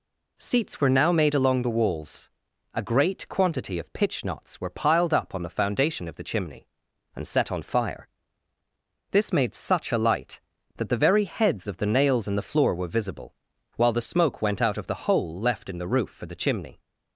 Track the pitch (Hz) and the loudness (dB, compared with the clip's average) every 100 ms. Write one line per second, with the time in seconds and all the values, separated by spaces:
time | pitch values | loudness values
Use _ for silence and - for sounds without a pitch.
0 | _ _ _ _ - 240 202 - 139 131 | _ _ _ _ 0 0 0 0 2 4
1 | 156 170 151 143 131 131 120 113 107 80 | 4 4 4 4 2 2 0 2 2 0
2 | 78 - - _ _ _ _ 113 101 120 | -6 -12 -12 _ _ _ _ -8 0 2
3 | 170 190 - - 190 139 110 87 - - | 2 -2 -6 0 0 0 -4 -6 -6 -2
4 | 208 - 98 76 - - 92 - 147 165 | -2 -2 -4 -6 -10 -8 -8 -2 2 2
5 | 175 143 87 92 85 - 101 101 156 - | 2 0 0 -6 -4 0 0 2 0 -2
6 | 85 - - 110 85 64 _ _ _ _ | -8 -8 -4 -4 -4 -10 _ _ _ _
7 | _ - 78 131 117 87 - 123 113 - | _ -8 -2 0 0 -4 -2 -2 -2 -8
8 | - _ _ _ _ _ _ _ _ _ | -16 _ _ _ _ _ _ _ _ _
9 | _ 196 - 165 120 - - 180 - 117 | _ 0 2 0 0 -2 0 0 0 0
10 | 110 85 67 - _ _ _ - 110 117 | 2 0 -4 -14 _ _ _ -8 -2 2
11 | 151 208 196 - 214 107 104 92 104 120 | 4 4 0 0 0 0 -6 -2 0 2
12 | 143 127 107 101 - 156 123 87 90 110 | 4 2 0 -2 0 2 2 2 -2 -2
13 | 98 76 64 _ _ _ _ - 120 117 | -2 -6 -14 _ _ _ _ 0 2 2
14 | - 175 123 - 107 101 117 104 95 98 | 0 2 0 0 -2 0 0 -2 -6 -4
15 | - 185 87 85 117 107 - 87 90 123 | 0 0 0 -2 -2 -4 -6 -6 0 0
16 | 98 - 85 85 143 113 73 - _ _ | -2 -8 -12 -4 -2 -2 -6 -16 _ _
17 | _ | _